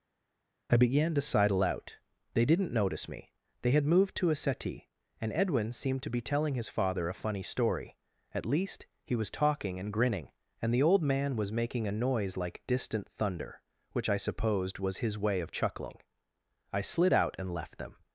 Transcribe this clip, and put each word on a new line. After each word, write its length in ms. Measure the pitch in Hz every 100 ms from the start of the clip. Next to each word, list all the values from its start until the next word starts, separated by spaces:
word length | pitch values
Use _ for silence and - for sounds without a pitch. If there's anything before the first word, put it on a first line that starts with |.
| _ _ _ _ _ _ _
I 40 | 120
began 360 | 120 139 160
to 60 | 151
sidle 440 | - 113 101 95
out. 320 | 92 67 - - _ _ _
They 120 | -
didn't 280 | 120 170 190
notice 360 | 113 98 78 -
me. 240 | 62 - _ _ _
They 100 | 123
had 140 | 143
moved 300 | 143 175 196 -
to 120 | 175
a 80 | 151
settee, 500 | 147 123 95 65 _ _ _ _
and 120 | 110
Edwin 400 | 117 190 135 107
seemed 280 | 120 135 131
to 60 | 123
be 120 | 120
telling 340 | - 143 156
his 140 | 131 113
father 400 | - 95 92 85
a 40 |
funny 300 | 92 110 101
story. 540 | 92 - 117 85 - _ _ _ _
At 120 | 101
least, 420 | 95 151 190 - - _
he 120 | - 117
was 140 | 107
talking 500 | - 147 147 98 92
and 100 | 101
grinning, 400 | 104 123 98 71 _ _ _
and 120 | 117
the 100 | 120
old 200 | 151 190
man 320 | 147 135 143
was 160 | 117 101
making 380 | 113 117 120 107
a 100 | 104
noise 380 | 123 123 98 92
like 260 | 90 - -
distant 420 | 120 - 113 -
thunder, 520 | - 104 87 62 - _ _ _
which 180 | 123 110
I 60 |
supposed 640 | 101 - - 113 101 92 -
was 200 | 95 95
his 200 | 113 104
way 220 | 104 95
of 100 | 80
chuckling. 460 | - 104 - 64 - _ _ _ _ _ _ _
I 100 | 101
slid 280 | - - 180
out 240 | 117 87 -
and 160 | 92
left 240 | 85 76 -
them. 200 | 62 - _